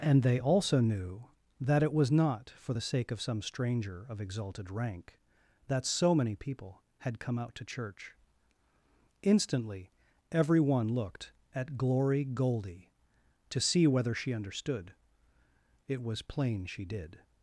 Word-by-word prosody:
And 140 -3 +6
they 125 -1 +4
also 155 +2 +4
knew 105 -2 -1 0.3
that 145 +2 +4
it 155 0 +2
was 150 -4 +4
not 150 -6 +3
for 130 - -5
the 115 -2 -2
sake 125 +1 -2
of 115 -5 -5
some 110 -5 -3
stranger 115 -6 -3
of 110 -2 -9
exalted 100 -1 -8
rank 105 -4 -7 0.5
that 130 -2 -1
so 175 +3 +4
many 115 -9 +2
people 95 -4 -11 0.2
had 120 -4 -6
come 120 -1 -3
out 120 0 -7
to - - -10
church. 115 -7 -9 1.1
Instantly 120 - +2 0.4
every 165 0 +5
one 135 -6 +3
looked 115 -8 -5 0.2
at 130 +1 -5
Glory 135 +2 +2
Goldie, 120 -9 -3 0.6
to - - -2
see 175 -3 +6
whether 125 -4 +3
she 130 - -3
understood. 105 - -5 1.0
It 135 -2 -3
was 115 -1 -5
plain 120 -10 -3
she 100 +2 -8
did. 95 -4 -10
125 Hz, 150 wpm, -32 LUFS, 105-140 Hz, 1.1 s, And